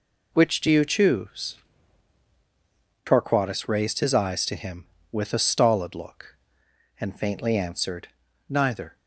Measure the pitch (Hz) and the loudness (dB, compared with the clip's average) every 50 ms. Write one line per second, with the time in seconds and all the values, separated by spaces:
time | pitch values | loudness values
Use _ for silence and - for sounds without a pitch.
0 | _ _ _ _ _ _ _ 160 165 - - - - 160 156 151 147 - - - | _ _ _ _ _ _ _ 4 4 4 2 -2 2 4 4 4 4 2 2 2
1 | 208 180 131 95 95 - _ - - - - _ _ _ _ _ _ _ _ _ | 4 4 4 2 -2 -10 _ -12 -12 -12 -12 _ _ _ _ _ _ _ _ _
2 | _ _ _ _ _ _ _ _ _ _ _ _ _ _ _ _ _ _ _ _ | _ _ _ _ _ _ _ _ _ _ _ _ _ _ _ _ _ _ _ _
3 | _ - 139 123 - - - 104 98 95 98 - - - 110 104 107 107 - - | _ 2 2 2 4 2 0 0 2 0 -6 -8 -4 -2 -2 -2 -2 -2 -2 -2
4 | - 135 131 110 101 95 92 - - - 101 85 - 95 87 87 - _ _ _ | -2 0 2 0 0 0 -4 -4 -4 -6 -6 -6 -8 -10 -10 -10 -14 _ _ _
5 | _ _ - 107 104 - - 117 - - - - 127 117 110 98 90 85 - 85 | _ _ -4 -4 -4 -2 -2 -2 -2 -2 2 4 4 4 4 2 -2 -6 -8 -10
6 | 82 - _ _ - - _ _ _ _ _ _ _ _ _ _ _ _ _ _ | -12 -12 _ _ -20 -20 _ _ _ _ _ _ _ _ _ _ _ _ _ _
7 | 117 98 92 - - 101 101 - 120 117 113 104 90 87 87 - - 95 90 87 | -8 -8 -4 -4 -4 -4 -4 -2 0 0 0 0 0 -4 -6 -6 -6 -6 -6 -8
8 | - - _ _ _ _ _ _ _ _ 139 143 139 131 117 - 85 82 _ _ | -12 -16 _ _ _ _ _ _ _ _ -2 0 0 0 -2 -6 -10 -14 _ _
9 | _ | _